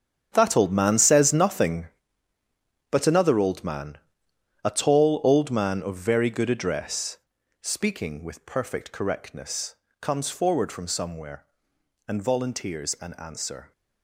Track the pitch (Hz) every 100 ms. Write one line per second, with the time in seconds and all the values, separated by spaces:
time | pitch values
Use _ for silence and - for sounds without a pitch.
0 | _ _ _ - 220 - 92 98 98 110
1 | - 147 143 151 190 - 87 82 80 _
2 | _ _ _ _ _ _ _ _ _ 143
3 | 156 170 170 113 95 90 87 73 73 73
4 | _ _ _ _ _ _ 104 - - 147
5 | 156 151 127 147 147 117 98 95 90 92
6 | 92 117 120 113 113 120 92 76 - -
7 | - - _ _ _ _ - - 208 202
8 | 87 76 82 - - 131 120 - - -
9 | 98 82 - - 64 - - _ _ _
10 | - 143 139 - 180 160 95 - 85 -
11 | 87 82 76 71 _ _ _ _ _ _
12 | - 104 101 127 127 120 104 80 73 -
13 | 87 - 82 76 - 65 - _ _ _